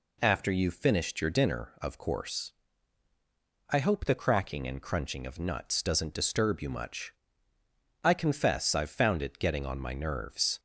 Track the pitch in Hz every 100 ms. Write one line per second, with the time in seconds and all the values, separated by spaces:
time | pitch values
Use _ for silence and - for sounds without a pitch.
0 | _ _ 113 98 - 92 92 - 143 98
1 | - - 80 85 127 60 57 - 78 -
2 | - 55 - - - _ _ _ _ _
3 | _ _ _ _ _ _ _ 143 147 202
4 | - - - 107 - 73 64 67 - 90
5 | 73 71 64 82 87 71 - - - 82
6 | 80 - 69 - 110 92 69 62 - -
7 | - _ _ _ _ _ _ _ _ _
8 | 165 175 160 143 120 71 - 76 76 -
9 | 117 85 69 - 90 73 67 67 64 67
10 | 78 67 53 - - -